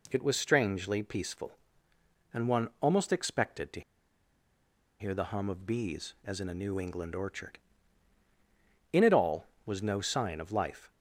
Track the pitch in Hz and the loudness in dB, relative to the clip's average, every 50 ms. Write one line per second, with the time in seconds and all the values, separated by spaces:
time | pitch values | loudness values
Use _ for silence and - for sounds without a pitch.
0 | _ - - 127 131 143 127 - - - 151 143 120 101 98 90 90 98 104 104 | _ -2 -4 0 0 0 0 0 4 4 4 6 6 2 0 -2 -2 -2 -2 -2
1 | 104 _ - 104 85 - - - - - - _ _ _ _ _ _ _ _ _ | -2 _ -4 -4 -4 -4 -8 -10 -12 -12 -12 _ _ _ _ _ _ _ _ _
2 | _ _ _ _ _ _ - 120 117 120 123 117 113 113 _ _ - 147 175 202 | _ _ _ _ _ _ -4 -2 2 2 2 2 2 -2 _ _ 2 4 4 4
3 | 190 - 185 - - - - - 113 - - - 76 - - 87 - _ _ _ | 2 2 -2 -2 -2 -4 0 0 -2 -2 -2 -8 -8 -8 -8 -14 -14 _ _ _
4 | _ _ _ _ _ _ _ _ _ _ _ _ _ _ _ _ _ _ _ _ | _ _ _ _ _ _ _ _ _ _ _ _ _ _ _ _ _ _ _ _
5 | 104 101 95 95 - - 110 101 98 101 92 90 95 95 113 120 113 90 76 - | -4 -4 -2 -2 -2 -2 -2 -2 -2 -2 -4 -4 -4 -4 -2 -2 -2 -4 -4 -6
6 | - - - _ - - 98 92 98 92 87 90 98 101 98 95 92 90 87 87 | -8 -12 -14 _ -8 -8 -6 -4 -4 -6 -4 -4 -4 -2 -2 -2 -4 -4 -6 -6
7 | 85 85 85 92 98 98 - - - - - - _ _ _ _ _ _ _ _ | -6 -4 -4 -4 -6 -6 -6 -10 -12 -12 -16 -20 _ _ _ _ _ _ _ _
8 | _ _ _ _ _ _ _ _ _ _ _ _ _ _ _ _ _ _ - 170 | _ _ _ _ _ _ _ _ _ _ _ _ _ _ _ _ _ _ 4 6
9 | 220 226 196 131 87 82 76 85 - - _ _ _ - 101 95 104 104 98 101 | 8 8 8 6 4 2 -2 -4 -8 -16 _ _ _ -6 -4 -2 0 -2 -2 -2
10 | 95 - - 139 117 95 80 78 82 92 107 107 90 73 - - - - _ _ | -2 -2 -2 -2 -2 -2 -4 -6 -8 -2 0 0 0 0 -4 -12 -20 -20 _ _